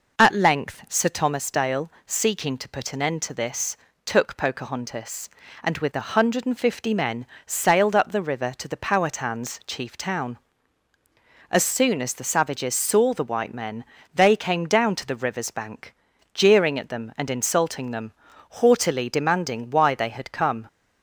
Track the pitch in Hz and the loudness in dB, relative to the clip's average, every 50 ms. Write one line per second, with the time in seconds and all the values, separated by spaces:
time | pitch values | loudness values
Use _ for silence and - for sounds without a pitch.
0 | _ _ _ - 226 214 202 208 185 170 143 139 - - - - - _ - - | _ _ _ 6 6 6 6 6 4 4 4 2 -2 -8 -12 -18 -14 _ -4 0
1 | - 175 - - 160 147 147 139 - - - 147 135 131 131 135 160 165 _ - | 0 0 0 2 0 0 0 -2 -6 -2 -2 0 0 0 -2 -4 -4 -6 _ -20
2 | _ - - - - 220 208 - - 147 131 127 - - - 139 123 - - 135 | _ -6 -4 0 0 0 0 0 -4 -6 -6 -6 -8 -12 -12 -12 -10 -10 -4 -2
3 | 139 156 165 160 - - 123 117 117 120 123 - - - - _ _ _ _ _ | -2 -2 -2 -4 -6 -8 -6 -6 -6 -6 -4 -6 -6 -6 -8 _ _ _ _ _
4 | _ - - 208 - - - - - 135 127 - 127 123 135 123 123 - - 117 | _ 2 4 4 4 2 -4 -4 -4 -2 -2 -4 -8 -8 -8 -8 -8 -8 -10 -12
5 | 110 - - - - - _ _ - - - - - 165 165 - 151 143 - 135 | -12 -10 -12 -12 -14 -16 _ _ -20 -20 -20 -6 -4 -4 -2 -2 -4 -4 -4 -4
6 | 120 - - 214 226 233 226 254 - 254 247 - - 240 - - - 226 220 196 | -8 0 2 2 2 4 0 -2 -2 -4 -4 0 0 -2 -2 -2 -4 -2 -2 0
7 | 147 120 113 117 123 _ - - _ - - - - 185 170 185 202 208 202 208 | -2 -2 -4 -8 -10 _ -18 -20 _ -8 -8 0 4 4 6 6 4 4 4 2
8 | - - - 208 180 151 139 123 131 123 131 - - 139 - - - - 202 196 | 2 2 -2 -2 -2 -2 -2 -2 -2 -6 -6 -8 -8 -8 -8 -8 -2 0 0 2
9 | 175 147 - - 135 120 113 117 120 120 - - _ - - - 127 117 - - | 2 0 -2 -4 -6 -6 -4 -6 -8 -8 -10 -12 _ -12 -10 -8 -10 -10 -10 -10
10 | - 190 190 170 135 120 120 _ _ _ _ _ _ _ _ _ _ _ _ _ | -6 -6 -4 -4 -4 -6 -8 _ _ _ _ _ _ _ _ _ _ _ _ _
11 | _ _ _ _ _ _ _ _ - _ - 180 - - - - 262 262 202 139 | _ _ _ _ _ _ _ _ -8 _ 2 2 2 2 2 2 2 2 2 0
12 | 123 123 - - - - - 165 156 - 139 - 135 127 - - - - - 208 | -2 -6 -6 -6 -6 0 2 2 2 2 -2 -4 -4 -2 -2 -2 -2 2 4 4
13 | 233 254 247 - 143 120 117 113 113 - - 123 113 110 107 113 120 _ - - | 4 4 2 -2 -4 -2 -2 -4 -4 -4 -8 -8 -8 -8 -8 -10 -12 _ -20 -20
14 | - _ _ 165 185 202 214 - - 185 175 170 170 156 208 220 233 220 185 - | -20 _ _ 6 6 6 6 4 2 -2 -2 -2 0 2 2 2 2 2 -2 -4
15 | - - 135 113 127 123 113 123 113 - _ 113 110 107 107 _ - - _ _ | -4 -6 -6 -2 -2 -4 -4 -4 -8 -6 _ -8 -10 -10 -14 _ -18 -20 _ _
16 | _ _ _ _ _ _ _ - - 196 214 208 175 156 143 131 - - - 117 | _ _ _ _ _ _ _ 4 6 8 8 6 6 2 -2 -4 -6 -8 -8 -8
17 | 113 110 - - 143 135 127 123 - - - 170 165 160 - - 127 123 120 113 | -8 -10 -6 -6 -4 -4 -2 -4 -2 0 2 2 0 0 -4 -8 -8 -6 -6 -8
18 | 110 110 _ _ _ - - - - _ - - - 240 240 - - 170 139 127 | -8 -10 _ _ _ -20 -20 -20 -20 _ -4 4 6 6 6 6 4 0 0 0
19 | 123 120 - 147 147 160 175 185 175 143 120 113 120 120 135 156 156 147 135 - | -4 -2 -2 0 2 2 0 0 0 -4 -4 -6 -6 0 2 4 4 4 4 0
20 | 113 117 113 127 131 - - - 165 147 123 113 110 - _ _ _ _ _ _ | -4 -4 -4 -10 -12 -12 -4 -2 0 0 0 -4 -8 -16 _ _ _ _ _ _